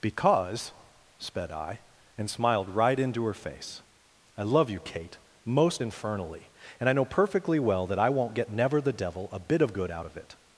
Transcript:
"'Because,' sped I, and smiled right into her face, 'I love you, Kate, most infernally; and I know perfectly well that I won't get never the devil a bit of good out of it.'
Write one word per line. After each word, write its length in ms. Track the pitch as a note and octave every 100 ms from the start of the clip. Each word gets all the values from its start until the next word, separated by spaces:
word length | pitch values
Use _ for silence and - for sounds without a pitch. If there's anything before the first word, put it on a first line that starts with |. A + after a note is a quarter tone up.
"'Because,' 720 | G#2+ - F#3 D3+ F2+ A#2 - - - - _ _
sped 340 | - F#2+ E2+
I, 280 | D#2+ D#2 G#2+ - - - -
and 120 | G#2+
smiled 400 | - A#2+ A2 F#2+
right 300 | G2 A#2+ C3
into 240 | C3 A#2
her 80 | A2+
face, 500 | F#2+ - C2 - - - _ _ _ _ -
'I 60 |
love 260 | G#2 D3 C3
you, 100 | F#2+
Kate, 400 | - F2 E2+ - - _
most 380 | A2+ C3+ E3 -
infernally; 720 | A#2 - G#2+ G2+ E2+ D2+ - - - -
and 80 | B2
I 40 |
know 120 | C3+
perfectly 540 | B2+ - G3+ G3+ E3+ D#3+
well 280 | A#2 F#2+ F#2
that 100 | F#2+
I 100 | A#2
won't 260 | C#3 A#2+
get 160 | A2 A2+
never 300 | G#2+ C3 D3
the 120 | C#3
devil 360 | A#2+ F#2 F#2 G2
a 60 | G2
bit 220 | F2 D#3+
of 140 | C3+
good 180 | G2 F2+
out 160 | E2+
of 120 | E2+ F2
it.' 200 | - - _